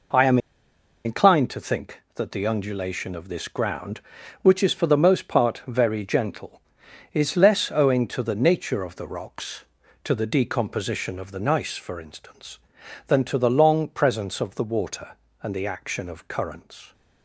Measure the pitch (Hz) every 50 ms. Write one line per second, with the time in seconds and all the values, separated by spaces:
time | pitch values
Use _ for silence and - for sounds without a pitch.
0 | _ _ - 131 131 131 127 123 - _ _ _ _ _ _ _ _ _ _ _
1 | _ 117 - - - 196 180 156 127 - - 113 - - 117 - - - - -
2 | _ _ _ - 113 92 - 101 98 107 113 107 95 104 104 95 92 92 90 -
3 | - 98 90 85 87 95 90 85 - - _ - 117 104 90 71 - 98 107 -
4 | _ - - - - - - _ - 190 185 - 202 175 - - 175 147 147 147
5 | 156 185 190 - - - - 139 120 117 107 - - 131 117 123 120 110 110 107
6 | 101 101 - 135 110 104 - - 95 - - - _ _ _ _ _ - - -
7 | - _ _ 151 151 - - 180 175 208 202 - - - 151 151 143 135 127 127
8 | 120 - - - 117 113 104 101 127 165 185 180 - - 127 104 95 87 - -
9 | 87 82 90 87 92 - _ - - - - - - _ _ _ _ _ _ _
10 | _ - 127 107 110 110 - 139 123 - - 127 110 98 - 110 98 110 110 -
11 | - - 92 92 92 95 98 95 101 135 156 139 - - - - - - 90 85
12 | 80 80 - - - - - _ - - - _ _ _ _ _ - - - -
13 | _ - 147 135 127 - - 131 123 120 123 143 156 156 156 160 156 - _ -
14 | 151 135 104 110 101 95 - - 117 98 - - 120 107 113 110 92 - - -
15 | - - - _ _ _ _ _ - 110 95 95 95 101 92 - _ - - -
16 | 95 90 87 85 - _ - - 101 82 73 78 _ _ - - - - _ _
17 | _ _ _ _